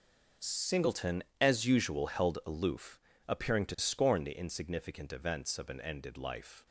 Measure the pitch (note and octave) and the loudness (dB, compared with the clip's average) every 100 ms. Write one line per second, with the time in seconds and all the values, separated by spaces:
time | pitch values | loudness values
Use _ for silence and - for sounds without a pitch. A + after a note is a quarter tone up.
0 | _ _ _ _ - - - F#3 C#3 - | _ _ _ _ -6 -4 0 2 2 2
1 | F2+ F2 - _ C#3 A#2 A#2 B2+ F#2 C#2+ | 0 -2 -4 _ 6 6 6 4 4 0
2 | C#2+ - F2+ D#2+ - D#2 F2+ - - - | -2 2 2 2 -6 0 0 0 -10 -20
3 | _ _ - A2 - A2 F#2+ - - - | _ _ -6 -4 0 0 0 -2 -4 2
4 | C3+ F#2+ D2 - F2 - E2 E2+ - - | 4 4 0 -6 -6 -6 -4 -4 -6 -10
5 | D2 C#2 E2 D#2 B1+ - D2 C2 C2+ C#2+ | -10 -6 -4 -4 -4 -8 -8 -8 -8 -8
6 | C2+ C2 C2 A#1+ - - _ | -10 -8 -6 -6 -10 -20 _